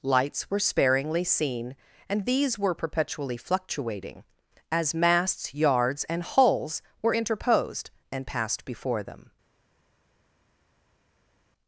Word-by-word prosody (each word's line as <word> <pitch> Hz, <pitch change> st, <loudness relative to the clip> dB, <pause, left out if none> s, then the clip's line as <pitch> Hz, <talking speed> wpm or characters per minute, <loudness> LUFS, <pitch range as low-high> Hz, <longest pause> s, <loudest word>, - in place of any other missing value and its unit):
Lights 135 Hz, +1 st, +1 dB
were 200 Hz, -, 0 dB
sparingly 150 Hz, -1 st, +3 dB
seen, 130 Hz, -7 st, 0 dB, 0.3 s
and 200 Hz, 0 st, -1 dB
these 260 Hz, -1 st, +2 dB
were 200 Hz, -3 st, +1 dB
perpetually 155 Hz, -5 st, -3 dB
fluctuating, 140 Hz, -, -4 dB, 0.5 s
as 165 Hz, -1 st, +1 dB
masts, 175 Hz, -1 st, +3 dB
yards, 140 Hz, -2 st, +2 dB
and 170 Hz, +2 st, -3 dB
hulls 195 Hz, -, +3 dB, 0.2 s
were 230 Hz, 0 st, +3 dB
interposed, 230 Hz, +1 st, 0 dB, 0.2 s
and 135 Hz, 0 st, -6 dB
passed 115 Hz, -3 st, -2 dB
before 120 Hz, -3 st, -4 dB
them. -, -, -16 dB
155 Hz, 105 wpm, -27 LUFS, 130-185 Hz, 0.5 s, sparingly